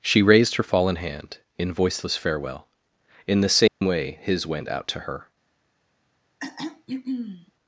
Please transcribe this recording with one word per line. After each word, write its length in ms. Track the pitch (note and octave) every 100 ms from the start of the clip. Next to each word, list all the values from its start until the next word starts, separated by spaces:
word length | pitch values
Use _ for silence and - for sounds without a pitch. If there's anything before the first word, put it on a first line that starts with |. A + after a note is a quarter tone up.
She 200 | - A2
raised 340 | G2+ G#2+ A#2
her 80 | -
fallen 340 | - F#2+ F#2 E2+
hand 400 | E2+ D2 - - _ -
in 160 | F2+
voiceless 440 | F2 F#2 - F2 -
farewell, 500 | F2 D#2 C2+ C2 _ _ _ _ _ _ -
in 140 | G2+
the 80 | G2
same 360 | - A2 _
way 340 | F#2 E2+ C#2 D2
his 260 | - F#2 E2
went 220 | D2+ -
out 200 | C2 -
to 120 | E2+
her. 300 | - C2+ - _ _ _ _ _ _ _ _ _ _ _ C4+ - D4+ - - C4 B3+ B3 A3 F3+ E3+ _